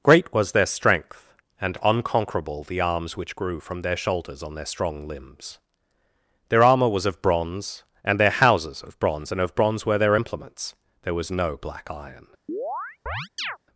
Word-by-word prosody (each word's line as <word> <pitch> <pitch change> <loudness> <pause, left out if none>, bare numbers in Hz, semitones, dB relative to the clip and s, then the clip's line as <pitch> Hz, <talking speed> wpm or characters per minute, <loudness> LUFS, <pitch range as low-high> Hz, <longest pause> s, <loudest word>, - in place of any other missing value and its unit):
Great 160 +5 +7
was 105 -4 +1
their - - +6
strength - - 0 0.3
and 95 -1 -3
unconquerable 105 -9 0
the 90 +5 -4
arms 85 -1 -2
which - - -8
grew 90 -3 -5
from 90 +3 -10
their 90 0 -1
shoulders 90 -1 -4
on 75 0 -10
their 75 -1 -9
strong 75 +1 -5
limbs. 65 -4 -13 0.9
Their 115 0 +7
armour 125 0 +7
was 95 -3 -2
of 95 -5 -2
bronze, 85 +4 -2 0.2
and - - +1
their - - +7
houses - - +4
of - - -20
bronze, 75 0 -2
and 95 - -4
of 90 -1 -1
bronze 110 0 +1
were 105 -2 +2
their 105 -1 +5
implements: 110 +2 -4 0.3
there 85 - -4
was 85 +1 -4
no 90 -6 -2
black - - -12
iron. 70 -4 -14
90 Hz, 165 wpm, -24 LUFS, 75-105 Hz, 0.9 s, Great